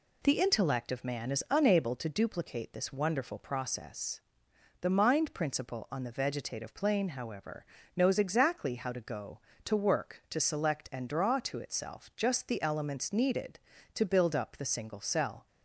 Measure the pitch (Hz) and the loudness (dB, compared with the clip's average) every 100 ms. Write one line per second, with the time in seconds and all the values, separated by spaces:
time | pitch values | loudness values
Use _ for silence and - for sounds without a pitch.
0 | _ _ - 285 381 - 170 120 - 123 | _ _ 2 4 2 4 4 2 -2 -6
1 | - 120 120 139 - 294 285 175 120 123 | -4 -4 -2 -4 2 4 8 6 4 -2
2 | 156 147 226 - - 120 - 113 - 135 | -2 0 0 0 -4 -6 -6 -8 -8 -2
3 | 156 147 - 104 - 135 127 - 76 - | 0 -2 -4 -10 -4 -4 -2 -6 -8 -10
4 | - - _ _ _ _ _ _ 180 190 | -8 -10 _ _ _ _ _ _ 2 4
5 | 220 294 320 - 147 - 123 117 - 131 | 6 4 2 -2 -4 -2 -6 -8 -8 -6
6 | 123 117 139 139 - 117 110 - 208 202 | -6 0 0 0 -6 -8 -10 -2 0 0
7 | 196 131 117 101 - - - - - - | 0 -4 -8 -10 -12 -14 -16 -20 -10 4
8 | 180 196 196 208 294 - 135 123 127 123 | 4 4 2 4 2 2 -4 -4 -6 -6
9 | - 107 101 - _ - - 214 202 135 | -6 -8 -8 -14 _ -16 -2 0 4 2
10 | - - _ 160 - 151 156 151 - 131 | 0 -18 _ -2 -2 0 0 -2 -6 -8
11 | 123 151 202 262 - 123 - - 76 - | -4 0 0 0 -4 -8 -6 -8 -8 -12
12 | - - 226 247 - 247 156 151 147 139 | -16 -2 0 0 -2 -2 0 -2 -2 -4
13 | - 208 262 - - - _ - - - | -2 0 0 0 -6 -14 _ -20 -16 -2
14 | 208 190 170 143 113 - 135 - 110 101 | 2 4 4 2 -2 -6 -4 -4 -6 -8
15 | - 160 127 107 _ _ | -2 0 0 -4 _ _